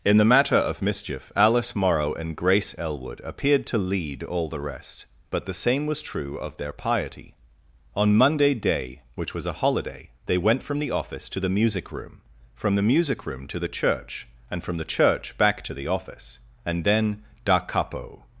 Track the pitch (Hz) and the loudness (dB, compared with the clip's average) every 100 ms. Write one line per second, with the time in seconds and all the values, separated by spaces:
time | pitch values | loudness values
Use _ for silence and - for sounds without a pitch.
0 | 101 104 107 131 139 113 - 80 98 101 | 6 6 8 6 6 2 2 0 -2 -2
1 | - 67 - - 107 120 113 101 95 80 | -4 -8 -4 2 4 4 0 0 2 2
2 | 76 - 82 80 90 101 - - 82 73 | 0 -2 -6 -2 2 2 2 -4 -4 -4
3 | 64 58 73 - 143 143 117 113 92 98 | -8 -10 -10 -4 2 2 2 -2 0 -2
4 | 78 67 - 87 80 73 71 67 - - | -2 -6 -4 -2 -2 -4 -6 -8 -12 -14
5 | - _ _ 90 95 92 120 135 151 151 | -16 _ _ -4 -2 -2 0 0 -2 -4
6 | - 82 69 73 78 - 73 - 117 117 | -4 -6 -6 -6 -8 -6 -8 -6 -2 -2
7 | 71 - - _ _ _ _ _ _ - | -2 -10 -18 _ _ _ _ _ _ 0
8 | 104 107 135 156 143 123 98 78 64 64 | 4 6 4 4 2 2 0 0 -4 -12
9 | _ - 82 87 80 82 139 117 71 69 | _ -8 -6 -4 -6 -2 0 0 -4 -12
10 | - _ - 92 95 127 - 147 147 82 | -20 _ -2 2 2 2 0 -4 -2 -2
11 | 76 67 - 98 90 98 113 101 - 69 | -4 -8 -6 -2 0 2 2 0 -6 -10
12 | 55 - _ - - - 104 101 104 147 | -10 -18 _ -20 -20 -4 0 2 4 2
13 | 151 127 85 67 67 90 82 - 139 69 | 2 -4 -6 -8 -8 -4 -4 0 0 0
14 | - - - - - 90 - 85 80 - | -4 -14 -14 -20 -8 -6 -4 -6 -4 2
15 | 143 82 - - 104 - - 69 71 92 | 4 2 -6 2 2 2 -8 -6 -2 -2
16 | - - - - - _ 87 85 85 107 | -4 -14 -14 -14 -18 _ -4 0 2 2
17 | 107 104 - - - 90 - - - 69 | 0 -4 -12 -6 2 2 2 -2 -2 -6
18 | 62 - - - | -10 -16 -20 -20